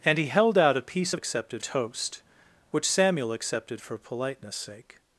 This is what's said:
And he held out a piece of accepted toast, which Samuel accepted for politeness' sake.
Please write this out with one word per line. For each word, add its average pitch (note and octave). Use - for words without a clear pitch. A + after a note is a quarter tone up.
And D#3
he D#3+
held G3
out D3
a B2+
piece F3+
of F3
accepted A#2
toast, -
which D3+
Samuel E3+
accepted A2+
for -
politeness' B2
sake. -